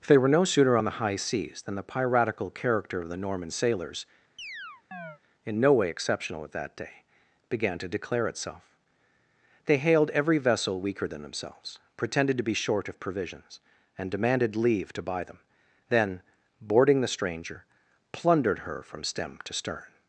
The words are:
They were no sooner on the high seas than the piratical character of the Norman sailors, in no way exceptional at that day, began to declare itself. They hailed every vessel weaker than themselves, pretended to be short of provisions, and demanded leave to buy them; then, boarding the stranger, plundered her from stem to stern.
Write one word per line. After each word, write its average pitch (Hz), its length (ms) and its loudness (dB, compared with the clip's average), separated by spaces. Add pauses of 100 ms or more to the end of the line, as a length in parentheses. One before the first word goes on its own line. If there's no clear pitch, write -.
They 147 100 10
were 131 120 6
no 156 140 6
sooner 135 340 4
on 110 100 4
the 95 140 -4
high 101 180 -2
seas - 480 -4
than 101 100 -6
the 98 80 -6
piratical 120 680 0
character 107 500 -2
of 85 80 -8
the 87 80 -6
Norman 92 340 -6
sailors, 98 540 -2 (1400)
in 110 160 -4
no 139 140 6
way 101 160 4
exceptional 82 540 -6
at 71 80 -16
that 71 240 -8
day, - 280 -14 (460)
began 107 300 -2
to 92 80 -10
declare 104 400 -2
itself. 82 360 -8 (1040)
They 147 120 6
hailed 151 340 4
every 151 260 2
vessel 107 420 2
weaker 95 280 -4
than 78 140 -8
themselves, - 560 -14 (180)
pretended 135 420 0
to 117 60 -2
be 110 100 0
short 104 340 -2
of - 120 -14
provisions, 90 600 -8 (380)
and 95 120 -6
demanded 117 460 0
leave 110 380 0
to 98 80 -8
buy 90 220 -6
them; - 160 -16 (480)
then, 101 340 2 (380)
boarding 127 400 6
the 120 80 0
stranger, 82 580 -8 (460)
plundered 139 480 2
her 71 220 -10
from 76 200 -14
stem 73 400 -8
to - 100 -12
stern. - 300 -8 (260)